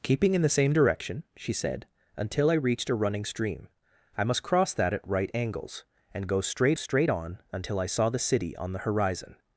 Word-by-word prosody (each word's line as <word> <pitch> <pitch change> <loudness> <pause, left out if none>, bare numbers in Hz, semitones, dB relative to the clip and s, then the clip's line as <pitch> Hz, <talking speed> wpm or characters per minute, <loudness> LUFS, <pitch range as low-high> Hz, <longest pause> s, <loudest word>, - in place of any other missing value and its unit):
Keeping 190 +9 +3
in 185 - +3
the 155 - +4
same 140 -1 +4
direction, 155 -2 +2
she - - -4
said, - - -3 0.3
until 120 +9 +2
I 165 - +4
reached 125 -5 0
a 125 - +3
running 105 -1 -1
stream, 110 -5 -4 0.5
I - - +2
must 125 +1 0
cross 180 +1 +3
that 90 +2 +1
at 100 - -5
right 95 -1 0
angles, 115 -2 -5 0.3
and 100 -1 -6
go 95 0 +1
straight 135 +10 +2
straight 150 0 +2
on 85 +3 -4
until 95 +2 -4
I 90 - -1
saw 110 +3 +2
the 130 - -2
city 100 -10 0
on 90 +2 -6
the 95 - -6
horizon. 105 -5 -2
110 Hz, 205 wpm, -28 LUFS, 95-140 Hz, 0.5 s, the